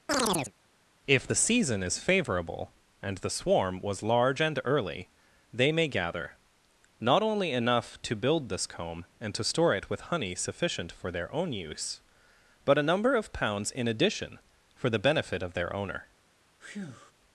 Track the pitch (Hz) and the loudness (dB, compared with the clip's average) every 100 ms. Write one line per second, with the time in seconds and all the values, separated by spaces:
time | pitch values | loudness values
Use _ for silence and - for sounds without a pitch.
0 | - 285 220 170 120 _ _ _ _ _ | 0 2 4 2 0 _ _ _ _ _
1 | - 131 - 123 - 240 165 101 90 - | 2 2 4 2 4 4 4 0 0 -2
2 | - 185 147 90 82 - - _ _ _ | 2 2 2 -2 -2 -8 -10 _ _ _
3 | 98 95 98 - 175 185 95 92 101 98 | -8 -4 -4 -4 2 2 2 -2 -4 -4
4 | 107 120 127 139 156 151 - 143 92 - | 2 4 4 2 0 0 0 0 0 -6
5 | - _ _ _ _ 113 135 160 160 113 | -12 _ _ _ _ 2 4 4 0 0
6 | 101 92 71 - _ _ _ _ _ _ | -2 -4 -8 -12 _ _ _ _ _ _
7 | 113 165 220 208 180 123 117 120 - - | 4 4 4 0 0 0 2 2 0 -12
8 | - 107 123 165 120 92 - - 85 82 | -6 -2 2 0 0 -6 -6 -8 -8 -8
9 | - _ 107 101 107 - 165 101 - 104 | -12 _ -8 -4 -4 2 2 2 -2 -6
10 | - 170 98 90 - - 170 - 87 - | -4 -4 -4 -4 -6 -2 -4 -2 -8 -8
11 | 95 85 85 139 180 107 78 76 - - | -6 -6 -6 -4 -4 -6 -8 -10 -10 -12
12 | _ _ _ _ _ _ - 143 147 185 | _ _ _ _ _ _ 2 4 4 2
13 | 233 254 - - 117 104 104 135 120 113 | 2 0 -2 -2 0 0 -2 -2 -2 2
14 | 190 - - - _ _ _ _ 131 110 | 2 0 -10 -12 _ _ _ _ 0 4
15 | 131 156 - 92 90 87 87 98 98 73 | 4 2 0 -4 -4 -2 -2 -2 -4 -6
16 | - _ _ _ _ _ - 208 170 110 | -12 _ _ _ _ _ -14 -12 -12 -14
17 | - _ _ | -20 _ _